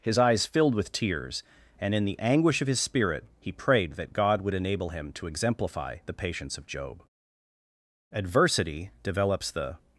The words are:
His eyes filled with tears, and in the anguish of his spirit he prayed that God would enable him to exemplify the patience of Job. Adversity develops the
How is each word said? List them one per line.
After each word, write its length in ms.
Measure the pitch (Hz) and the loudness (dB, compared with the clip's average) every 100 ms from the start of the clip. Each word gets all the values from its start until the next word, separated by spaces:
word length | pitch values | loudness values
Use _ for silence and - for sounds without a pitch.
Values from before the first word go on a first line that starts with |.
His 160 | 117 110 | 2 4
eyes 300 | 123 113 - | 6 4 2
filled 280 | 156 151 | 4 4
with 160 | 107 - | 4 -2
tears, 520 | - 107 78 64 - _ - _ _ | -2 -2 -2 -6 -10 _ -20 _ _
and 160 | 101 | -2
in 100 | 107 | 0
the 120 | 101 - | 0 -2
anguish 420 | 110 143 165 139 | 2 4 4 2
of 60 | 135 | 0
his 140 | 127 | -2
spirit 420 | - 135 98 71 - _ | 0 0 0 0 -8 _
he 120 | 98 | -12
prayed 420 | - - 123 85 | -4 2 2 2
that 200 | 92 80 | -6 -6
God 280 | - 104 104 | 0 2 2
would 140 | 98 | 0
enable 340 | 95 92 98 87 | -2 -2 -2 -4
him 240 | 82 73 | -6 -10
to 140 | - 85 | -10 -10
exemplify 720 | 78 113 117 101 - 65 58 - | -2 -2 0 -4 -4 -8 -10 -12
the 60 | |
patience 440 | 85 90 82 69 - | -6 -6 -6 -10 -12
of 80 | |
Job. 380 | 71 71 67 60 _ _ _ _ _ _ _ _ _ _ _ | -10 -10 -10 -12 _ _ _ _ _ _ _ _ _ _ _
Adversity 800 | 110 92 113 175 - 80 76 90 - | -6 0 4 4 2 -2 -6 -10 -8
develops 480 | - 92 98 95 - | -4 0 0 0 -4
the 280 | 82 65 87 _ | -6 -6 -8 _